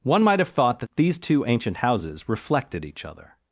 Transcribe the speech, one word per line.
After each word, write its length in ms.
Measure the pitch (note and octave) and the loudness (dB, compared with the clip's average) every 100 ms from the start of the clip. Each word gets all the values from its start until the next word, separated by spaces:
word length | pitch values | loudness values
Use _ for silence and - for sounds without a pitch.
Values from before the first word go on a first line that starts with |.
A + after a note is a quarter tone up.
One 200 | B2+ F#3 | 2 4
might 180 | G#3+ G3 | 4 2
have 100 | F3+ | 0
thought 300 | - C3 D3 | 2 0 0
that 160 | A#2 | -6
these 240 | - E3 E3+ | 0 2 0
two 260 | - D3 | 0 0
ancient 340 | A#2+ A#2+ A#2 F2 | 2 0 0 -2
houses 520 | B2 A2 D#2+ D#2 - | 0 0 -4 -10 -6
reflected 560 | A2 - D3 - - D2+ | -6 0 -2 -2 -10 -10
each 180 | - | -14
other. 340 | D#2 - - _ _ | -16 -18 -20 _ _